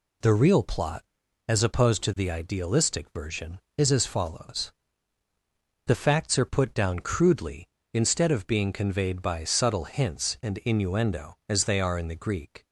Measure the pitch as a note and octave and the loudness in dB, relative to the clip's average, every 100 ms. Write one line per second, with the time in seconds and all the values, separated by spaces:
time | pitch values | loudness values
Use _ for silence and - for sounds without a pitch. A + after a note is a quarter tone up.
0 | _ _ A2+ G#2+ D3+ F3+ - - A2+ - | _ _ 2 6 6 6 2 -2 -2 -6
1 | _ _ _ _ - A2 A2+ - A#2+ G#2+ | _ _ _ _ -2 2 2 4 4 4
2 | - G2 F#2 E2 E2 G2 E2+ C3 - - | -2 -2 -2 -4 -4 -4 0 0 0 -4
3 | - E2+ D#2 - E2 F2 _ - C#3 C3+ | -8 -10 -8 -10 -10 -14 _ 0 2 2
4 | - A2 E2+ E2+ - - - _ _ _ | 0 -2 -4 -8 -10 -8 -8 _ _ _
5 | _ _ _ _ _ _ _ _ - B2 | _ _ _ _ _ _ _ _ 0 2
6 | - D3+ - - B2 - C3 - F#2+ F#2 | 2 0 0 0 2 0 0 0 -2 -2
7 | - - F3 D#3 D#2 C#2+ - _ _ A2+ | -6 2 4 4 -2 -12 -18 _ _ -2
8 | A2+ - E3 B2+ - G#2+ G2 - G2+ F#2+ | 0 2 2 0 0 0 0 0 -2 0
9 | F#2+ F#2 F2+ E2 E2 - B2 G2+ D2+ - | -2 -2 -4 -4 -2 0 0 0 -4 -2
10 | A#2+ C#2+ - - A2+ G2 A#2+ A2 F#2 G2+ | -2 -2 -6 -6 -6 -4 0 0 2 0
11 | A2+ D#2 D2+ - - G2+ - G2 F2+ F2 | 0 -2 -10 -18 -4 -2 0 0 0 -2
12 | E2 E2+ A2 F#2+ D2 - _ | -4 -6 -4 -6 -8 -20 _